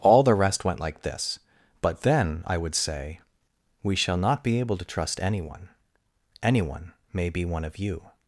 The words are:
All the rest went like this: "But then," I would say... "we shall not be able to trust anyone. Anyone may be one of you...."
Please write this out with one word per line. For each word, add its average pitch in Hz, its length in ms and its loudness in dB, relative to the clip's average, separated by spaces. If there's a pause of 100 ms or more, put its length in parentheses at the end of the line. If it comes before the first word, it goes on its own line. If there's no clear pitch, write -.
All 117 220 8
the 123 120 6
rest 98 300 0
went 90 140 -2
like 78 240 -8
this: - 360 -8 (420)
"But 85 200 0
then," 95 460 2
I 90 100 -2
would 82 180 -4
say... 76 460 -6 (640)
"we 98 120 0
shall 90 220 0
not 113 260 0
be 120 160 0
able 113 180 -2
to 87 80 -10
trust - 360 -6
anyone. 92 480 -4 (720)
Anyone 87 520 0 (200)
may 87 160 0
be 87 160 -2
one 82 200 -2
of 78 140 -10
you...." 98 320 -6 (160)